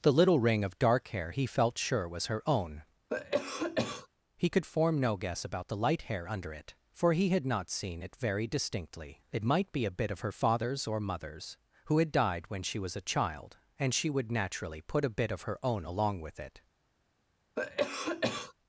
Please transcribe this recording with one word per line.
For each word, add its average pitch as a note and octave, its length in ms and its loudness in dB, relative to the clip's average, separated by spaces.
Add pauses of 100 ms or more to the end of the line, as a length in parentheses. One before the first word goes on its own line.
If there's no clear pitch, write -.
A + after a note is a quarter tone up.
The D3 100 8
little F3 260 8
ring A2 240 4
of F#2+ 160 -4
dark B2 300 4
hair E2+ 200 -6
he C3+ 160 -2
felt A#2+ 320 2
sure F#2+ 320 0
was E2+ 160 -4
her A2 240 -2
own; E2+ 320 0 (1600)
he F3 100 0
could - 160 2
form D#3+ 360 2
no A#2 160 2
guess F#2 280 -4
about F2+ 220 -6
the A2 100 -4
light B2 260 2
hair F2 260 -4
under E2+ 260 -6
it, - 220 -16 (160)
for E3+ 220 2
he F3+ 160 2
had F3 140 2
not A2+ 240 0
seen E2+ 360 -6
it - 120 -12
very A2 300 0
distinctly. - 840 -6
It A2 100 -2
might D3 300 2
be B2 140 0
a F#2 120 -4
bit G#2 140 -2
of F2+ 80 -6
her G#2 120 -4
father's A#2+ 540 0
or A2 140 -2
mother's, E2+ 580 -8 (280)
who D3+ 120 4
had D#3+ 140 2
died F#2+ 340 2
when F#2+ 160 -4
she - 160 -4
was F#2+ 180 -4
a G2 120 -8
child, E2 500 -2 (220)
and C3 120 0
she - 160 0
would C3+ 220 0
naturally F#2 520 -2
put - 220 0
a B2 120 -2
bit A#2 160 0
of F#2 100 -4
her - 240 -4
own G#2+ 180 0
along F#2+ 360 0
with D#2 180 -10
it. - 240 -14 (2000)